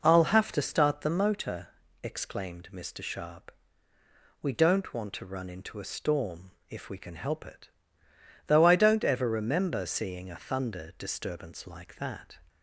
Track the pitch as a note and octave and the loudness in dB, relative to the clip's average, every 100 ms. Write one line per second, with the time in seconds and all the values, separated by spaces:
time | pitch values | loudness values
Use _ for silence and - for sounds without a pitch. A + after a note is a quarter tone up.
0 | D#3 E3+ D#3+ A3 G#3 - - - D3 - | 8 6 8 4 4 -2 0 2 2 2
1 | D3+ F3 G#3 G3+ - F2 E2+ _ _ _ | -2 0 0 0 -4 -6 -8 _ _ _
2 | A#2+ - - - F#2 F2 F2 F#2 - - | -10 -8 -8 -6 -6 -8 -12 -12 -10 -10
3 | - - F2 E2+ - _ _ _ _ _ | -8 -8 -8 -12 -18 _ _ _ _ _
4 | _ _ _ _ D3 - D#3+ F#3+ - A#2+ | _ _ _ _ -4 2 4 4 -2 -6
5 | G#2 - F#2+ F#2+ F#2 F2+ - G#2+ F#2+ - | -6 -8 -8 -8 -6 -10 -10 -10 -10 -4
6 | - D3+ G#2+ E2+ F#2 _ _ G#2+ - G2 | 0 0 0 -6 -14 _ _ -12 -8 -10
7 | G2+ E2+ B2+ D#3 - - - _ _ _ | -8 -8 -4 -4 -8 -16 -20 _ _ _
8 | _ _ - - - D3+ E3+ F3 G#3+ G#3+ | _ _ -20 -20 4 8 8 8 6 6
9 | E3+ A#2+ B2 A2 G#2+ D#3+ F#3+ A#2+ F2+ - | 2 2 2 2 0 0 0 -2 -4 -4
10 | G2+ F2+ F#2 F2 - C3+ B2+ F#2 D#2+ - | -4 -4 -8 -12 -4 -2 -2 -4 -10 -10
11 | F#2+ - G2 F2 E2+ - - F2 F2 - | -8 -6 -6 -6 -10 -12 -12 -14 -16 -8
12 | C#3 A2 - - - _ | -8 -8 -14 -20 -20 _